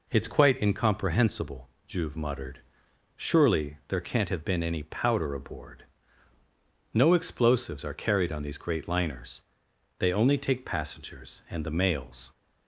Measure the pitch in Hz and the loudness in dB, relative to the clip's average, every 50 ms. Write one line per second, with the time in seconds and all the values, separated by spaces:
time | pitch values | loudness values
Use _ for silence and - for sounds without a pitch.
0 | _ _ - 113 - - - - 143 139 127 - 107 101 98 - - 110 101 - | _ _ 0 0 0 2 4 4 6 6 4 2 2 0 0 2 0 0 0 0
1 | - 90 80 98 120 107 - - - - 67 67 - _ _ _ _ _ - 92 | -2 0 2 2 2 2 0 -2 -6 -6 -8 -12 -14 _ _ _ _ _ -4 -2
2 | 82 76 71 78 78 73 71 67 67 65 65 - _ _ _ _ _ _ _ _ | -2 -2 -4 -6 -4 -4 -6 -6 -8 -10 -12 -16 _ _ _ _ _ _ _ _
3 | _ _ _ _ - - - 165 151 123 92 80 76 71 73 - _ - 98 90 | _ _ _ _ -4 2 4 6 6 6 4 2 0 -4 -8 -14 _ -4 -4 -4
4 | - - - 120 101 - 98 80 78 - 92 85 85 85 82 78 73 _ - - | -2 0 0 0 0 0 -2 -4 -2 -2 0 0 0 -2 -2 -4 -6 _ -6 -2
5 | - 120 117 98 80 71 69 69 69 - 69 65 64 60 - - - _ _ _ | 0 0 2 0 0 -2 -4 -6 -8 -10 -12 -12 -14 -16 -18 -20 -20 _ _ _
6 | _ _ _ _ _ _ _ _ _ _ _ _ _ _ _ _ _ _ - 110 | _ _ _ _ _ _ _ _ _ _ _ _ _ _ _ _ _ _ 2 4
7 | 131 165 180 170 - - - - 120 117 127 120 - - 76 71 - 76 73 - | 4 6 4 2 0 -4 0 4 4 4 4 4 0 -6 -6 -6 -6 -8 -8 -4
8 | - 117 107 98 90 82 80 76 73 73 71 - - 87 82 80 - - 87 90 | -2 0 2 2 2 0 -2 -4 -4 -6 -6 -6 -4 -4 -4 -2 -2 0 0 0
9 | 90 78 71 64 - - - - _ _ _ _ _ _ _ _ _ _ _ _ | 0 0 -2 -8 -10 -12 -14 -14 _ _ _ _ _ _ _ _ _ _ _ _
10 | 92 90 90 104 113 131 143 139 - - 131 - - - - 80 78 - - 78 | 0 2 2 4 2 2 2 2 0 -2 -2 -2 -2 -4 -4 -4 -4 -4 -8 -10
11 | 73 - 71 69 67 - - - _ - 90 82 78 80 78 85 92 95 80 69 | -12 -14 -14 -14 -14 -14 -14 -14 _ -8 -6 -4 -4 -2 0 2 2 2 2 0
12 | 64 64 - - - - _ _ _ _ _ _ _ | -4 -8 -14 -14 -16 -16 _ _ _ _ _ _ _